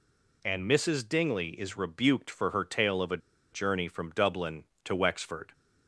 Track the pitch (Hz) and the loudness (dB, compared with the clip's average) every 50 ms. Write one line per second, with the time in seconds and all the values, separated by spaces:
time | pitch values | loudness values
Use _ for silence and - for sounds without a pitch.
0 | _ _ _ _ _ _ _ _ _ 101 95 92 92 104 139 147 - 175 160 139 | _ _ _ _ _ _ _ _ _ -2 -2 -2 2 2 2 2 4 0 -2 -2
1 | 113 107 151 160 170 156 117 95 87 82 85 - 101 92 - 101 95 85 80 - | -2 -2 0 0 0 2 0 -2 -2 -4 -6 -8 -8 -8 -4 -6 -6 -6 -2 2
2 | 120 139 139 117 - - - - 104 90 90 101 90 - - - 110 104 95 92 | 4 4 4 4 0 -10 -6 -2 -2 0 0 0 -2 -2 0 2 2 2 2 0
3 | 92 87 90 85 _ _ _ _ _ _ _ - 98 98 98 92 87 82 - - | 0 0 -2 -6 _ _ _ _ _ _ _ -4 0 0 0 0 -2 -4 -6 -8
4 | 85 82 82 - 101 98 90 92 87 80 80 78 - _ _ _ _ - 101 90 | -8 -6 0 2 2 2 2 -2 -6 -6 -6 -10 -14 _ _ _ _ -4 0 2
5 | 92 90 85 - - - 85 78 - - - _ _ _ _ _ _ | 2 2 0 -2 -10 -10 -10 -10 -10 -16 -20 _ _ _ _ _ _